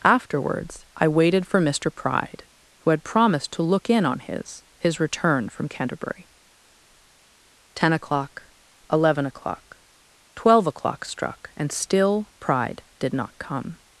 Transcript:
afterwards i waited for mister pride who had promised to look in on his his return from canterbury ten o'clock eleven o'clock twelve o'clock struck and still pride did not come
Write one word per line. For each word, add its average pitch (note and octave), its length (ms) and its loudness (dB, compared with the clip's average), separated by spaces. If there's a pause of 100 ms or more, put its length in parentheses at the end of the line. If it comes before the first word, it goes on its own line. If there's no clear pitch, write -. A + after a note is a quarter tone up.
afterwards - 840 0 (100)
i D#3+ 100 4
waited E3 380 4
for G3 160 2
mister D#3 300 0
pride - 540 -4 (340)
who - 100 0
had D#3 140 2
promised A3 480 2
to - 120 -4
look F#3 240 0
in A#3 160 4
on C3 140 0
his - 460 -10 (160)
his E3+ 200 -2
return D3+ 480 0
from - 220 -8
canterbury - 580 -8 (1500)
ten D#3+ 180 4
o'clock C#3+ 540 -4 (440)
eleven D#3 360 4
o'clock - 500 -10 (580)
twelve A3+ 300 4
o'clock - 400 -4
struck - 500 -10
and D3 160 -4
still G3+ 560 0 (120)
pride - 420 -2 (160)
did C3 160 -2
not C3 240 -6
come - 400 -8 (240)